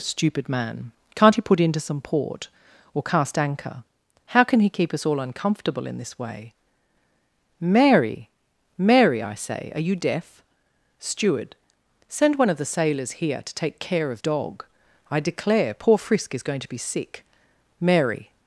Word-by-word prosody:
Stupid 150 -3 -2
man! 120 -2 -5 0.2
Can't 215 0 +8
he 235 - 0
put 195 -4 +3
into 160 -2 +2
some 150 -1 -6
port, - - -4 0.5
or - - -2
cast 145 +3 0
anchor? 140 -4 -4 0.4
How 245 +2 +7
can 255 -1 +3
he 205 -1 +4
keep 180 -6 -2
us 155 - -4
all 150 -2 +1
uncomfortable 145 - -4
in - - -9
this - - -12
way! 115 -2 -11 1.0
Mary! 185 - +4 0.5
Mary, 220 - +6
I 105 -2 -8
say! - - -8
are 150 - -3
you 185 +5 -1
deaf? 170 -3 -4 0.6
Steward! - - -2 0.5
send 295 -1 +2
one 260 - +5
of 175 - -1
the 145 - -5
sailors 145 - -1
here 150 -4 -4
to - - -9
take 155 -4 -5
care 160 -7 -2
of 115 - -11
dog! 150 -3 -4 0.5
I 145 - 0
declare 200 +6 0
poor 225 -2 +4
Frisk 210 - -2
is 125 - -6
going 140 -3 -5
to - - -11
be 125 - -10
sick! - - -7 0.6
Mary! 165 -11 +2
155 Hz, 165 wpm, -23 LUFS, 130-200 Hz, 1.0 s, Can't